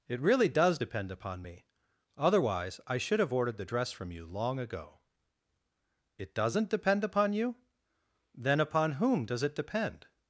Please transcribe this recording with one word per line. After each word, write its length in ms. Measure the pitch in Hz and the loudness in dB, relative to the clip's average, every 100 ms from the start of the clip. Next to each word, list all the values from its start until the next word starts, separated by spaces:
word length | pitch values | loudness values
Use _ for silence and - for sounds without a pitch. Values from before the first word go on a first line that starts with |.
| - | -6
It 120 | 123 | 0
really 300 | 151 254 202 | 4 6 4
does 300 | 151 180 165 | 4 4 2
depend 340 | 113 110 95 | -4 -4 -6
upon 320 | 92 98 90 | -6 -8 -8
me, 240 | 87 87 _ _ _ _ _ - | -10 -16 _ _ _ _ _ 0
otherwise 640 | 156 202 123 90 90 - - | 2 4 2 0 -4 -8 -4
I 100 | 127 | -4
should 220 | - 214 | 0 0
have 140 | 170 | 2
ordered 240 | 127 120 107 | 2 0 -2
the 80 | 95 | -4
dress 260 | 120 123 | -2 -2
from 220 | - 90 | -6 -10
you 140 | 85 82 | -10 -10
long 340 | 95 117 131 | -4 -2 -2
ago." 400 | 120 87 76 _ _ _ _ _ _ _ _ _ _ _ _ - | -6 -8 -10 _ _ _ _ _ _ _ _ _ _ _ _ -14
"It 160 | 95 | -8
doesn't 360 | - 113 185 214 | -2 0 0 0
depend 340 | 220 - 202 | 0 2 0
upon 300 | 208 202 208 | 0 0 0
you? 220 | 208 240 240 _ _ _ _ _ _ _ | 0 -4 -6 _ _ _ _ _ _ _
Then 260 | - 127 143 | -4 0 2
upon 340 | 151 160 156 | 2 2 0
whom 320 | 139 240 220 110 | 0 2 2 0
does 180 | 120 | -2
it 120 | 143 143 | -2 -2
depend?" 520 | - 214 220 87 - _ | -4 -2 -4 -6 -20 _